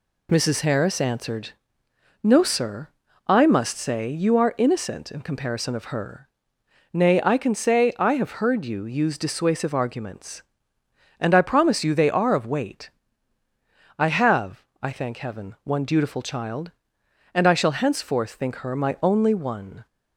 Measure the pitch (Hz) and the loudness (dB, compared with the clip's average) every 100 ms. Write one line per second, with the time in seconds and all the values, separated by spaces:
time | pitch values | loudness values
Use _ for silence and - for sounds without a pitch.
0 | _ _ - 165 156 143 156 143 175 - | _ _ 0 2 2 0 0 2 0 0
1 | 131 117 - 113 107 _ _ _ _ _ | -2 -2 -6 -8 -10 _ _ _ _ _
2 | _ _ 208 269 359 - 113 104 151 _ | _ _ 6 6 6 -2 -4 -6 -14 _
3 | _ _ - 202 311 165 113 - - 117 | _ _ 2 6 6 4 2 -6 -4 -2
4 | 117 156 202 233 233 - 254 359 - 90 | -4 -2 2 4 2 2 2 2 -2 -10
5 | - 151 - 131 131 117 - 120 - 117 | -10 -12 -8 -6 -4 -4 -4 -6 -6 -8
6 | 98 - _ _ _ _ _ _ _ 170 | -8 -14 _ _ _ _ _ _ _ 2
7 | 175 180 190 254 262 208 - 240 240 - | 4 6 4 2 0 0 2 4 2 2
8 | 196 277 180 - 220 254 127 101 110 135 | 0 0 -2 -2 -2 -2 -4 -6 -6 -2
9 | 156 147 151 - 165 160 156 143 123 120 | -2 -2 -8 -2 -2 0 -2 -2 -2 -4
10 | 104 - - - _ _ _ _ _ _ | -10 -12 -16 -18 _ _ _ _ _ _
11 | _ _ 165 180 185 269 330 226 156 151 | _ _ 4 4 4 2 2 0 0 2
12 | 151 - 233 175 113 147 113 - - _ | 2 2 0 -2 -2 -6 -6 -12 -20 _
13 | _ _ _ _ _ _ _ _ _ - | _ _ _ _ _ _ _ _ _ -2
14 | 156 160 240 156 98 98 _ _ 135 131 | -2 2 2 2 -2 -12 _ _ -10 -6
15 | 127 117 127 110 98 95 - 143 139 156 | -8 -6 -10 -10 -14 -14 -6 -4 0 0
16 | 147 131 - 127 113 120 170 _ _ _ | 0 -4 -8 -8 -8 -8 -10 _ _ _
17 | _ _ _ 180 180 170 165 139 269 285 | _ _ _ 2 4 4 0 0 -2 -2
18 | - 131 113 - 131 - 127 135 139 - | -2 -4 -4 -6 -6 -6 -8 -4 -4 0
19 | 175 208 220 208 135 110 98 104 - _ | 0 2 2 0 -4 -8 -12 -18 -20 _
20 | _ | _